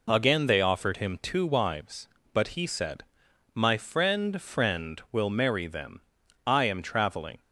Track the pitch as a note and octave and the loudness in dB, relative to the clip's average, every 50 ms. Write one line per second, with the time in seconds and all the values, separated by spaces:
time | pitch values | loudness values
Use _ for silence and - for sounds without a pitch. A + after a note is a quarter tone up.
0 | _ - A2+ A2+ A2+ C3 D3 D#3 D3 B2+ G#2+ F#2+ F#2+ F#2+ F#2 - - G2+ F#2 - | _ 2 2 4 6 4 4 4 4 4 4 6 6 4 2 2 0 -4 -2 -2
1 | G#2 G2 F#2 - - - - F#3 F#3 D#3+ C#3+ B2+ G#2+ F2+ D#2 D2+ - - - - | -4 -4 -4 -6 -8 -4 -2 -2 0 0 2 2 0 0 -2 -6 -10 -14 -16 -16
2 | - _ _ _ _ _ _ G#2+ G#2+ - - E3+ F3 E3 - - F2 D#2 C#2+ - | -16 _ _ _ _ _ _ 0 0 0 -2 -6 -6 -4 -4 -4 -4 -6 -6 -12
3 | - _ _ _ _ _ _ _ _ _ _ A2+ A2 A2+ A2+ G#2+ - - - D#3+ | -16 _ _ _ _ _ _ _ _ _ _ 2 2 4 2 2 -2 -4 -2 0
4 | F3 F#3+ G3+ G#3 G#3 G#3 F#3+ F#3 - - - C#3+ A#2+ G#2+ F2+ E2+ E2 D#2+ D#2 - | 2 2 0 0 -2 -4 -4 -6 -10 -6 -2 0 2 2 0 -2 -4 -8 -10 -12
5 | - _ - A2+ G#2 G#2 G2+ A2 C3 C3 A2 F#2+ F2 E2 D#2 D#2 C#2+ A#1+ - - | -14 _ -2 -2 0 0 0 0 0 0 0 -2 -4 -6 -8 -10 -10 -10 -14 -20
6 | _ _ _ _ _ _ _ _ _ A#2+ C3 C#3+ C3 G#2+ G2 F#2 E2+ - - A2+ | _ _ _ _ _ _ _ _ _ 0 2 2 2 0 -2 -4 -6 -2 0 0
7 | G#2+ G2 - F2+ D#2 D#2 - - _ _ | 0 0 0 -4 -8 -8 -12 -16 _ _